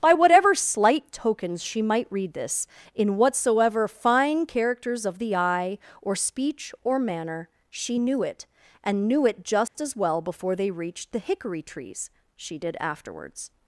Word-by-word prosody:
By 325 +1 +8
whatever 355 +4 +8
slight 265 +5 +3
tokens 185 -7 -3
she 220 +6 -3
might 220 +2 +1
read 190 -4 -5
this, - - -2 0.3
in 205 -2 +1
whatsoever 230 -3 +3
fine 260 +9 +2
characters 240 -2 -2
of 185 -2 -4
the 225 -4 -2
eye, 180 +2 0 0.2
or 195 0 -3
speech, 285 - -2
or 260 +2 +1
manner, 165 -8 -5 0.2
she 240 -1 -3
knew 255 +3 0
it; - - -7 0.3
and 200 +1 -1
knew 275 +1 +3
it 210 -6 +1
just 215 - -1
as 280 -5 -5
well 165 -4 0
before 180 +2 -4
they 195 +1 -2
reached 170 -1 -9
the 235 - -3
hickory 225 - -5
trees 155 - -11 0.3
she 165 - -10
did 165 +2 -7
afterwards. 150 - -8
220 Hz, 160 wpm, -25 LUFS, 185-255 Hz, 0.3 s, By